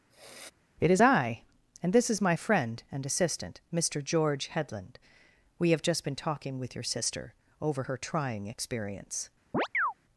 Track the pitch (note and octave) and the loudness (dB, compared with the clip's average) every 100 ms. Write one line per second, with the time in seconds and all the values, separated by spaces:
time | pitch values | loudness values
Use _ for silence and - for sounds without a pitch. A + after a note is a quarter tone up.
0 | _ _ - - - _ _ _ D#3 F#3 | _ _ -20 -18 -18 _ _ _ 4 6
1 | A#3+ A3 A#2+ A#2 _ _ _ - F3 A3 | 8 6 2 -6 _ _ _ -4 4 4
2 | A#3 G3+ F#3+ E3 - G3+ A#2 A#2 - C#3 | 4 2 2 2 2 2 2 -4 -6 -6
3 | C3+ - E3+ - F2+ - _ E3+ - D3+ | -4 0 0 0 -10 -14 _ -2 -2 -4
4 | C#3 E3 D#3 C#3+ - E3 C#3+ G#2 F#2 - | 0 2 2 0 -2 -4 -4 -8 -12 -20
5 | _ _ _ _ _ _ F3 D#3+ - D#3+ | _ _ _ _ _ _ 2 4 2 0
6 | - C3+ E3 C#3+ C#3 C3 B2+ - A#2 B2 | -2 -4 -4 -4 -6 -6 -8 -6 -6 -4
7 | - - B2 _ _ _ D#3 C3+ B2 C3 | -4 -4 -12 _ _ _ -4 -4 -4 -6
8 | - E3 C3+ G#2+ G2+ - - A#2+ G2+ G2 | -4 -2 -2 -4 -8 -8 -6 -4 -4 -8
9 | - - - _ _ - - - - G5+ | -8 -10 -10 _ _ -6 -4 -2 -2 -4
10 | _ | _